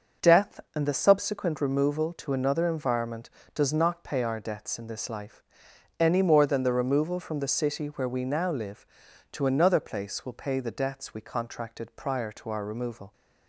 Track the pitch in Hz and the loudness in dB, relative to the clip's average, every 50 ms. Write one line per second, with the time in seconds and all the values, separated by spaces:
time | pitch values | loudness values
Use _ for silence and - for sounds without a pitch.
0 | _ _ _ _ - 170 165 190 202 - - - - _ _ 156 147 143 139 - | _ _ _ _ 6 8 8 8 6 0 -12 -18 -20 _ _ -2 0 0 -2 4
1 | - 202 202 190 - - 208 - - 175 156 - 147 135 139 139 139 147 143 156 | 6 6 6 6 4 -8 -6 -2 -2 -2 0 0 0 0 2 2 2 2 2 0
2 | 156 165 175 - - - 135 131 127 135 143 165 175 170 165 156 - 135 120 120 | -2 -4 -4 -8 -4 -4 -2 0 2 0 2 2 0 0 -2 0 0 0 0 0
3 | 117 117 117 113 113 - _ - - - _ - 147 131 147 156 165 170 170 _ | -2 -4 -8 -10 -12 -16 _ -20 -20 -10 _ 0 0 2 2 2 2 0 0 _
4 | _ - 151 131 120 117 113 110 104 110 107 104 _ - - - 117 110 113 107 | _ -4 -2 -2 0 -2 -2 -4 -4 -6 -8 -6 _ -10 -10 -10 -8 -10 -10 -8
5 | - - 117 107 104 107 - - _ _ _ - - - - - _ _ _ _ | -8 -8 -8 -8 -8 -12 -16 -20 _ _ _ -20 -20 -20 -20 -20 _ _ _ _
6 | 165 165 175 185 190 180 156 147 147 135 143 131 131 127 123 123 123 127 139 147 | 2 4 4 4 6 6 6 6 6 4 2 2 2 2 2 2 0 2 2 2
7 | 156 170 180 180 175 - 160 147 139 139 - - 156 147 - - 151 147 147 - | 2 0 -4 -8 -6 -6 -4 -4 -4 -4 -2 -2 -2 -2 -2 -4 -8 -8 -4 -4
8 | 131 127 123 127 127 131 143 160 180 185 160 123 107 98 104 - _ _ _ - | -4 -2 -2 -4 -2 -2 -2 -2 -2 -2 -2 -4 -6 -8 -10 -14 _ _ _ -20
9 | - - - - _ _ - - 139 135 131 139 165 190 185 156 - - - 104 | -20 -20 -20 -20 _ _ -6 -2 0 2 4 4 4 4 4 2 0 -2 -6 -6
10 | 101 101 - - - 127 120 - - 143 131 135 123 120 104 - 135 135 135 _ | -6 -6 -8 -10 -10 -10 -12 -8 -6 -4 -4 -2 -4 -4 -4 -2 -4 -4 -4 _
11 | - - - 110 - - - 123 120 120 - - 117 113 _ - 117 - _ - | -14 -12 -12 -12 -12 -6 -6 -6 -6 -6 -8 -10 -10 -10 _ -12 -12 -12 _ -8
12 | - 139 135 127 117 107 - - - 110 107 107 101 104 110 120 123 120 113 - | -6 -4 -4 -2 -4 -6 -8 -10 -8 -6 -6 -4 -4 -6 -4 -4 -6 -6 -6 -10
13 | 101 98 _ _ _ _ _ _ _ | -16 -18 _ _ _ _ _ _ _